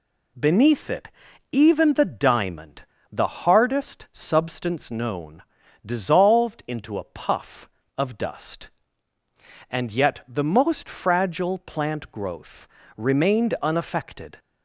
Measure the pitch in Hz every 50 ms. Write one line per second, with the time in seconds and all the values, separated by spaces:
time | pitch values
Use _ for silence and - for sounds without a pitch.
0 | _ _ _ _ _ _ _ 123 131 151 170 208 269 311 302 - - - 95 71
1 | - - _ _ - - - _ _ _ - 262 294 320 320 277 320 302 277 -
2 | 294 185 120 - - 131 120 117 101 95 87 78 78 76 _ - - _ _ _
3 | _ _ - 104 107 - - - - 175 180 214 240 233 262 285 269 - - _
4 | - _ _ - - - 165 156 165 165 - - - 175 175 156 - - 117 113
5 | 117 117 101 90 80 76 78 85 - _ _ _ _ _ _ _ - 98 120 113
6 | 98 - 151 175 196 202 226 233 240 233 - - - - 123 117 - - 104 95
7 | 85 _ _ - - - 160 - - - - - - _ _ _ _ _ _ -
8 | 139 123 120 - 104 80 - - - - - - - - _ _ _ _ _ _
9 | _ _ _ _ _ _ _ _ _ - - - - _ - 127 123 113 98 123
10 | 139 143 - - - - 120 143 143 151 180 240 277 330 311 - - - - -
11 | - 185 175 180 190 185 160 - 185 175 190 180 _ - - 160 147 151 156 151
12 | - - _ 110 101 92 87 78 - - - - - _ _ _ - - _ -
13 | 110 131 135 139 160 190 208 226 233 226 - - - 156 160 170 165 - - 160
14 | - - - - 87 76 - - _ _ _ _